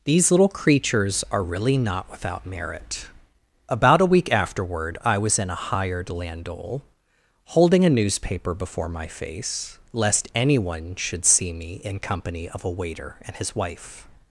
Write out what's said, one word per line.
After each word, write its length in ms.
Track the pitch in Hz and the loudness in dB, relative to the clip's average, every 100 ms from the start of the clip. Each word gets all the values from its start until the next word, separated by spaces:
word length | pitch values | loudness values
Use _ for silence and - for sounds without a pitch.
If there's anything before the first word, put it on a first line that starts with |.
These 280 | - 170 - | 4 4 6
little 180 | 175 196 | 6 4
creatures 720 | - - 139 - 113 101 95 - | 4 4 4 4 0 0 -2 -2
are 120 | 101 | -2
really 340 | 87 90 120 135 | -2 0 0 2
not 320 | 113 92 - | 0 -2 -8
without 360 | - - 87 | -8 -8 -8
merit. 600 | 95 87 80 80 - - - - _ _ _ _ - | -10 -8 -8 -10 -10 -12 -12 -20 _ _ _ _ -6
About 320 | 113 127 165 | 2 6 6
a 40 | |
week 260 | 185 180 - | 6 4 4
afterward 680 | 113 90 - 90 85 80 82 | 0 0 -4 -4 -4 -6 -2
I 140 | 120 101 | 0 0
was 180 | 107 107 | 2 0
in 140 | 92 | -2
a 40 | |
hired 540 | 87 - 98 95 90 87 | -6 -4 -2 -2 -4 -6
landau, 720 | 87 85 82 85 85 87 131 _ _ _ _ _ _ | -6 -8 -8 -10 -10 -8 -8 _ _ _ _ _ _
holding 420 | _ 165 175 180 | _ 4 6 8
a 40 | 180 | 6
newspaper 680 | 123 104 - - 90 90 | 4 2 -2 -4 -4 -4
before 340 | 87 92 - 85 | -4 -6 -6 -6
my 160 | 85 | -6
face 720 | 82 - 78 82 - - - - _ | -10 -10 -10 -8 -8 -8 -10 -16 _
lest 340 | 117 104 - - | -2 0 0 -2
anyone 600 | - 135 139 90 82 82 | 0 2 2 2 -6 -8
should 300 | 92 - 85 | -8 -6 0
see 280 | - - 92 | 2 4 2
me 280 | 82 82 92 | -8 -10 -10
in 160 | 104 98 | -8 -6
company 500 | - 90 - 85 85 | -4 -4 -4 -8 -8
of 160 | - | -6
a 40 | 95 | -6
waiter 480 | 90 87 78 69 - | -4 -6 -8 -12 -14
and 140 | - | -14
his 200 | - - | -8 -6
wife. 520 | 113 90 85 - - - - _ | -4 -4 -6 -16 -20 -20 -20 _